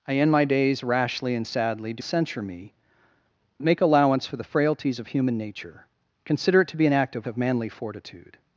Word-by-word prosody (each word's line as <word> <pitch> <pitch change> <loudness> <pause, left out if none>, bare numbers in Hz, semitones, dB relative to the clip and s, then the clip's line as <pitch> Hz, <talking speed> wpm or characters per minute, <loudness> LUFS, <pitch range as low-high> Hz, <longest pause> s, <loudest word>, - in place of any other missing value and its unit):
I 135 - -2
end 150 +3 +4
my 150 -1 +5
days 135 -1 +1
rashly 125 0 -1
and 115 -1 -5
sadly, 115 0 -3
do 125 +2 -12
censure 160 -8 -3
me, 95 +1 -12 0.9
make 165 +3 +2
allowance 145 -5 +4
for - - -9
the - - -9
frailties 145 -4 -1
of 115 - -11
human 130 -4 -1
nature, 105 -2 -11 0.4
consider 185 +5 +3
it - - -3
to 160 - -11
be 160 - +4
an 145 - +3
act 135 -2 +1
of 120 +1 -7
of 120 - -8
manly 125 -3 -1
fortitude. 105 0 -13
130 Hz, 195 wpm, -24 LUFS, 115-145 Hz, 0.9 s, my